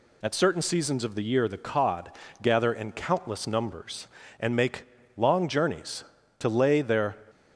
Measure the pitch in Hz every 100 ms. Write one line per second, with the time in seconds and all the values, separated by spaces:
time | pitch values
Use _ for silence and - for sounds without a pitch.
0 | _ _ 107 - 190 175 - 175 147 135
1 | 117 101 104 127 110 95 - 147 123 87
2 | - - - - 117 117 117 113 110 -
3 | - 180 - 101 - 110 117 82 - -
4 | - - - - 117 120 127 - - _
5 | _ - 120 180 170 139 160 85 - -
6 | - _ _ _ 120 113 135 151 127 110
7 | 104 95 - _ _